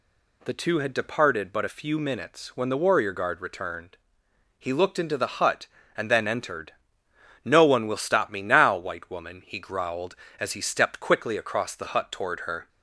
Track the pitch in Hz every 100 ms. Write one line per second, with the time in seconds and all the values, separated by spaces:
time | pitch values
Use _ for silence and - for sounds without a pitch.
0 | _ _ _ _ - 120 175 170 139 127
1 | - - 147 113 92 107 101 - 147 156
2 | 143 117 82 - - - 127 135 180 175
3 | 104 92 90 87 90 - 92 85 85 _
4 | _ _ _ _ _ _ 131 135 196 190
5 | 165 143 117 - 151 - - _ _ -
6 | 110 117 107 120 120 82 80 _ _ _
7 | _ _ - _ 113 156 156 127 110 101
8 | - 113 - 101 101 143 131 95 87 85
9 | - 90 82 92 _ 101 - 95 87 85
10 | 90 - - - 107 104 - - 120 -
11 | - 180 123 101 - 110 90 - - 117
12 | - - 92 87 - 82 - _